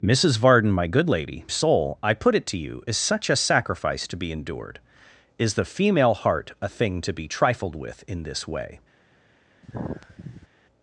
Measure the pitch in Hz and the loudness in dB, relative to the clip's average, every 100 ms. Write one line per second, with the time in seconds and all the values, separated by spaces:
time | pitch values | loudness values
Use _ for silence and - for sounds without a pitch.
0 | 95 131 180 113 131 123 107 92 87 123 | 4 4 4 6 6 6 6 2 2 2
1 | 175 90 71 - - - 160 117 71 - | 2 0 -2 -12 -8 -2 2 2 0 -2
2 | 104 110 247 214 - 92 71 62 - 107 | -2 2 2 0 -2 -8 -8 -10 -6 -4
3 | - 208 - 143 - 143 107 92 78 69 | -2 -2 0 0 2 2 0 -4 -4 -4
4 | - 87 87 78 73 65 52 - _ _ | -6 -6 -6 -6 -8 -10 -10 -16 _ _
5 | - - _ - 113 - 95 - 208 175 | -20 -20 _ -2 0 0 -2 0 2 6
6 | 127 107 110 80 - - 101 - 110 90 | 4 4 0 0 -4 -10 -10 -2 -2 0
7 | - 78 80 - 135 120 95 76 58 - | -4 -8 -10 0 0 2 -6 -8 -12 -12
8 | - 90 76 67 - 76 53 - _ _ | -10 -8 -8 -10 -6 -8 -8 -14 _ _
9 | _ _ _ _ _ _ - - - - | _ _ _ _ _ _ -16 -10 -10 -10
10 | - - - - - _ _ _ | -14 -20 -20 -20 -20 _ _ _